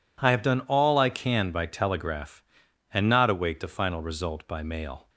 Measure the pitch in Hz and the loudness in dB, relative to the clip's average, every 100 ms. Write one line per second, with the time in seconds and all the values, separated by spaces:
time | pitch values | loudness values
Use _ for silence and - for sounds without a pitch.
0 | _ - 131 123 135 127 131 139 147 143 | _ 0 2 2 2 0 2 2 4 4
1 | 131 - 127 120 95 85 82 - 101 90 | 2 0 -2 0 0 -2 -4 -2 -2 0
2 | 80 76 76 - _ _ _ _ _ 101 | -4 -6 -8 -16 _ _ _ _ _ 0
3 | 107 123 123 92 87 80 87 - 95 85 | 2 4 4 2 -2 -4 -8 -4 -4 -2
4 | 82 80 85 76 - 80 80 80 76 65 | -6 -4 -4 -6 -8 -8 -6 -6 -8 -12
5 | _ | _